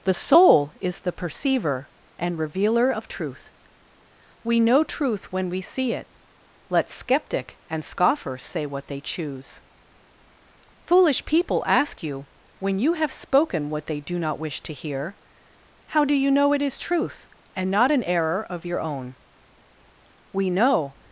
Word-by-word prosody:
The 190 - +3
soul 175 - +7
is 180 -1 -3
the 180 - -2
perceiver 170 - -2 0.3
and 175 -1 -3
revealer 210 - +2
of - - -3
truth. - - -7 0.9
We 235 0 +1
know 235 +6 +6
truth 265 -9 -2
when 185 -1 -2
we 185 +1 -3
see 255 +6 -3
it, - - -6 0.6
let - - +2
skeptic 290 - -2
and 160 -1 -4
scoffer 180 - 0
say 150 +3 -5
what 140 -1 -8
they 140 -1 -7
choose. 140 -4 -6 1.3
Foolish 350 -6 +5
people 330 +3 +2
ask 290 - +2
you, 140 -3 -6 0.3
when 195 0 -1
you 300 +11 +2
have 310 -4 -1
spoken 270 - +1
what 150 0 -5
they 150 -2 -3
do 175 +5 -5
not 155 -3 -2
wish 155 -3 -5
to 155 - -6
hear, 145 +5 -6 0.7
'How 300 -1 +2
do 290 - +2
you 275 0 +3
know 285 +1 +4
it 285 - 0
is 275 -2 -1
truth, 345 -1 -3 0.3
and 185 0 -2
not 240 +8 +4
an 265 -6 +2
error 175 +2 0
of 175 -1 -8
your 175 - -2
own? 130 -5 -6 1.2
We 195 -1 0
know 185 - +2
185 Hz, 155 wpm, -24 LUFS, -, 1.3 s, soul